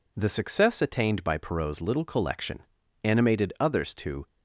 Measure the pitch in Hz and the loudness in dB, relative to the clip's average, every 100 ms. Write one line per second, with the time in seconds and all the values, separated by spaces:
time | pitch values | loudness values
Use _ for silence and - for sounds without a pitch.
0 | _ - 104 - 104 - 220 - - - | _ -2 0 0 -2 4 4 4 -2 2
1 | 110 101 85 78 - 85 78 73 85 135 | 0 0 0 -2 -2 -2 -2 -2 -2 -2
2 | 160 127 78 - - - - _ _ _ | -2 -2 -2 -4 -8 -10 -14 _ _ _
3 | 107 113 120 107 95 - 156 113 73 - | 2 4 4 4 0 0 0 0 -2 -6
4 | - 71 76 _ | -8 -8 -10 _